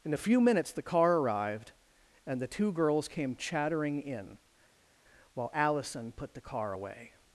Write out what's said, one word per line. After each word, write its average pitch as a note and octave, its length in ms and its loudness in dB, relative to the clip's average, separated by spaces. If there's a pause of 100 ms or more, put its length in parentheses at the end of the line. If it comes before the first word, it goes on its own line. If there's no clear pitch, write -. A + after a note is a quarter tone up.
In D3+ 100 -2
a D3 40 2
few A#3 260 4
minutes A#3 300 4
the D#3 100 -6
car E3+ 360 4
arrived, G#2+ 560 0 (520)
and C3 160 -4
the B2+ 60 -4
two G#3 240 0
girls D3+ 360 2
came C3 280 -4
chattering D3+ 640 -2
in, G#2+ 380 -10 (960)
while A#2+ 200 -4
Allison D3 580 -2
put - 220 -12
the C#3+ 80 -14
car A2 320 -4
away. G2 440 -10 (180)